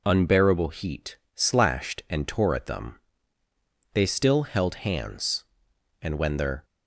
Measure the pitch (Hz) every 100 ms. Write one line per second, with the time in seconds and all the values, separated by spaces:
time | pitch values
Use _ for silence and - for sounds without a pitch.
0 | 101 95 85 95 98 87 80 - 95 -
1 | - - _ - - 127 98 64 - -
2 | _ 80 71 - 101 64 - 52 57 -
3 | _ _ _ _ _ _ _ _ _ 107
4 | 98 - 135 143 147 101 92 - 107 80
5 | 52 50 - - _ _ _ _ _ _
6 | 82 76 76 73 69 67 _ _